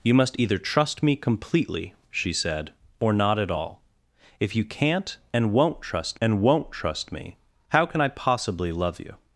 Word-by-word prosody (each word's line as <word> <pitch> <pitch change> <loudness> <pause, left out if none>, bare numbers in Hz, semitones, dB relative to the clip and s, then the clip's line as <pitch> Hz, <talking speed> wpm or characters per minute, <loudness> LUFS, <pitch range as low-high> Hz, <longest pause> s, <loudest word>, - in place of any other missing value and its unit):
"You 120 - +4
must 130 0 +4
either 110 -5 +2
trust 150 +8 0
me 145 -2 +5
completely," 120 -6 -1 0.2
she - - -2
said, 75 -2 -2 0.3
"or 110 -2 +2
not 105 +1 +3
at 100 -3 -1
all. 85 - -5 0.6
If 105 +1 -2
you 110 -2 +1
can't 165 +7 -1 0.2
and 115 -3 +2
won't 150 +6 +3
trust - - -5
and 110 -3 +2
won't 140 +6 +4
trust - - -5
me, - - -11 0.3
how 155 +3 +5
can 165 -2 -3
I 145 - +4
possibly 125 -10 -1
love 85 0 -3
you?" - - -14
120 Hz, 180 wpm, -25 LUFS, 100-145 Hz, 0.6 s, me